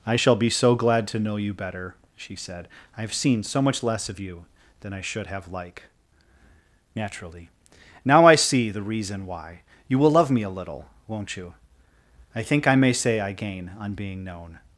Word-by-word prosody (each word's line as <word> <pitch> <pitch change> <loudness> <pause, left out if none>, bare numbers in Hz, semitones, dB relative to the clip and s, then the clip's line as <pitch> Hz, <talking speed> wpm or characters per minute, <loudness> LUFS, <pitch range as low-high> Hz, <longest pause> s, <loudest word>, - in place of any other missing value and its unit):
"I 110 +1 -1
shall 120 +1 +5
be 115 0 0
so 120 +1 +3
glad 115 -2 +1
to 110 - -5
know 105 -1 -3
you 105 0 -5
better," 90 -1 -11 0.2
she - - -15
said; - - -12 0.3
"I - - -10
have 110 -1 -8
seen 115 -1 +1
so 115 +7 -2
much 135 -1 0
less 115 -1 -3
of 100 -3 -12
you 90 -3 -13 0.4
than 100 -1 -12
I 95 - -11
should 100 +3 -7
have 95 -1 -12
like. 90 -1 -13 1.1
Naturally; 90 -5 -11 0.6
now 155 +5 +8
I 165 -1 +11
see 130 -6 +2
the 105 +1 -8
reason 100 -2 -7
why! 85 -2 -14 0.3
You 130 0 0
will 155 +1 +6
love 165 0 +5
me 125 -5 +1
a 100 - -7
little, 95 -2 -12 0.2
won't 105 -3 -9
you? 90 -3 -15 0.8
I 110 - -5
think 145 +2 0
I 135 - +6
may 130 -1 +5
say 120 -2 0
I 100 -1 -5
gain 95 -3 -10
on 100 -1 -8
being 95 -2 -11
known." 85 -3 -16
105 Hz, 200 wpm, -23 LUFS, 95-120 Hz, 1.1 s, I